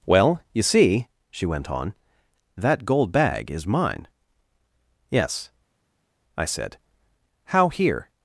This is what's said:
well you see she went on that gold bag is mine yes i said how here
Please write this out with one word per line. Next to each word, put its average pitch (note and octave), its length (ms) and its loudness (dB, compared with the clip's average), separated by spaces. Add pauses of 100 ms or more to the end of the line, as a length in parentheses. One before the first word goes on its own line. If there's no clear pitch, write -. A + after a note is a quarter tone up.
well G#2+ 360 4 (100)
you A2+ 120 0
see B2 460 4 (200)
she - 160 -8
went D2+ 240 -4
on C#2 240 -6 (600)
that B2 300 -2
gold B2+ 260 2
bag E2 400 0
is D#2+ 160 -6
mine B2 400 -2 (1000)
yes - 420 -4 (880)
i D#2 80 -2
said - 320 -8 (680)
how F#3 240 2
here C#3+ 420 -2 (140)